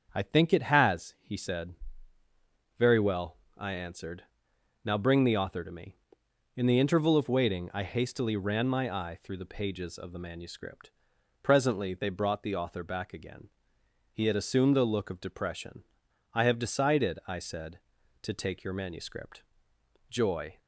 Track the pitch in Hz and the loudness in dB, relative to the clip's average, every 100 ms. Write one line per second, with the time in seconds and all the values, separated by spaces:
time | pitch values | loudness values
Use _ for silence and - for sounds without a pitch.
0 | _ 95 101 147 165 175 123 147 120 87 | _ -6 2 4 4 2 4 6 6 2
1 | - _ _ 104 - 87 85 87 - - | -8 _ _ -8 -6 -6 -6 -10 -12 -10
2 | - _ _ _ _ _ _ _ 120 113 | -16 _ _ _ _ _ _ _ 6 6
3 | 101 90 87 - _ - 101 92 87 87 | 4 0 -6 -12 _ -10 -8 -6 -8 -10
4 | 82 87 _ _ _ _ _ _ 104 104 | -12 -12 _ _ _ _ _ _ -2 0
5 | 113 135 127 107 95 90 85 87 - _ | 4 6 6 2 0 -4 -10 -12 -16 _
6 | _ _ _ _ _ - 123 123 143 165 | _ _ _ _ _ -2 2 4 4 4
7 | 156 156 127 127 120 90 90 98 101 120 | 4 4 4 0 2 -2 -4 -6 -4 -2
8 | 127 - 120 104 98 107 127 131 127 95 | -2 -2 -2 -2 -2 0 0 0 -2 -4
9 | 85 82 - 92 90 - 101 90 87 - | -8 -12 -12 -12 -10 -6 -6 -4 -10 -10
10 | 90 87 87 85 85 - - - - _ | -12 -12 -12 -12 -14 -14 -14 -16 -20 _
11 | _ _ _ _ - 139 127 98 95 92 | _ _ _ _ 4 4 4 0 -4 -4
12 | 104 92 104 104 107 95 87 92 82 92 | -6 -2 -2 0 -2 -4 -4 -8 -6 -6
13 | 90 82 73 67 - _ _ _ _ _ | -6 -12 -16 -18 -20 _ _ _ _ _
14 | _ - 110 101 - 131 135 139 120 107 | _ -2 0 0 2 4 6 4 4 0
15 | - 92 95 - 92 - - - _ _ | -4 -10 -10 -6 -6 -6 -14 -16 _ _
16 | _ _ _ 117 120 117 117 - 139 151 | _ _ _ 2 4 2 -2 0 2 4
17 | 104 - - 87 - 82 80 85 _ _ | 2 -2 -8 -8 -8 -10 -10 -14 _ _
18 | _ _ - 104 95 90 95 95 92 85 | _ _ -8 -6 -6 -6 -6 -6 -6 -10
19 | - - - - _ _ _ _ _ _ | -10 -12 -12 -18 _ _ _ _ _ _
20 | _ 120 107 82 76 - | _ -2 0 -2 -8 -14